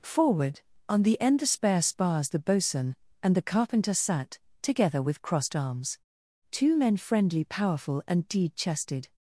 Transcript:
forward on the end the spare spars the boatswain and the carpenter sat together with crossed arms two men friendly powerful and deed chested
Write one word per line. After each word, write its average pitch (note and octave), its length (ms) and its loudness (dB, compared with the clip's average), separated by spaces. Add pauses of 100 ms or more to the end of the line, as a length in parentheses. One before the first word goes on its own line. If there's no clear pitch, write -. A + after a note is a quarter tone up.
forward D#3+ 600 0 (280)
on G#3 140 2
the A3 180 4
end C4+ 180 4
the D4 60 -2
spare G3 360 2
spars E3 480 0
the E3 100 -2
boatswain D3 560 -2 (280)
and F#3 120 4
the F3+ 60 2
carpenter G#3+ 520 0
sat D3+ 460 -2 (220)
together E3 400 0
with C#3+ 200 -2
crossed - 340 -2
arms C3 420 -4 (540)
two D4+ 240 2
men A#3+ 220 4
friendly F#3 460 0
powerful D3+ 640 -2
and F3 200 0
deed F#3 280 -2
chested D3 540 -6 (220)